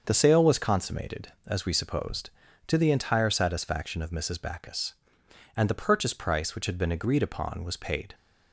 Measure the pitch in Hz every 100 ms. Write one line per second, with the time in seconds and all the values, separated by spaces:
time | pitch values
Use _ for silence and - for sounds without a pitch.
0 | - 107 147 165 160 - - 95 - -
1 | - - - _ - 98 92 82 - -
2 | - - - _ - _ - 160 160 139
3 | - 113 110 - 87 85 - 78 - 85
4 | 80 82 - 85 - - - - - _
5 | _ _ _ - - - 107 - - 214
6 | 123 - - 78 76 - - 90 85 82
7 | 107 143 104 - 80 82 87 - - 76
8 | - - _ _ _